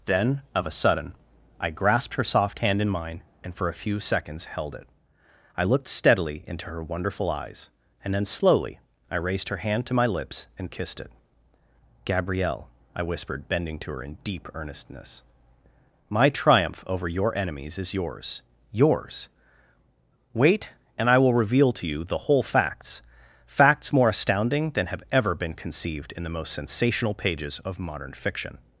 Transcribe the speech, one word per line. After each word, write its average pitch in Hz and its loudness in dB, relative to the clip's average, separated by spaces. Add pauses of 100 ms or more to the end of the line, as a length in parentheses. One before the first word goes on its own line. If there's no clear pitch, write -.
Then, 110 2 (140)
of 90 2
a 80 -4
sudden, 80 2 (440)
I 87 -4
grasped 101 2
her 127 -2
soft 101 2
hand 101 2
in 104 0
mine 82 -6 (220)
and 90 -10
for 90 -2
a 85 -4
few 104 -4
seconds 82 -2
held 76 -8
it. - -16 (680)
I 90 0
looked 123 0
steadily 82 2
into 87 -8
her 82 -8
wonderful 87 -2
eyes, 67 -6 (340)
and 98 -2
then 101 0
slowly 104 2 (320)
I 87 -4
raised 90 -2
her 98 -4
hand 110 -2
to - -4
my 123 2
lips 82 -4 (100)
and 92 -8
kissed - -6
it. - -12 (920)
"Gabrielle," 90 -2 (280)
I 87 -4
whispered, 78 -6
bending 85 -2
to 78 -8
her 67 -8
in 73 -10
deep 95 -8
earnestness. - -10 (840)
"My 113 4
triumph 101 4
over 90 -2
your 95 0
enemies 78 -4
is 95 0
yours 80 -4 (320)
yours! 123 2 (1040)
Wait, 147 2 (260)
and 117 2
I 127 8
will 131 6
reveal 120 4
to - -6
you 78 -4
the 87 -4
whole 135 4
facts - -2 (420)
facts - 4
more 127 6
astounding 120 2
than 92 -2
have 85 -10
ever 104 2
been 82 -4
conceived 78 -4
in 87 -8
the 82 -6
most 80 -4
sensational 113 0
pages 78 -4
of 95 -8
modern 73 -8
fiction." - -8 (240)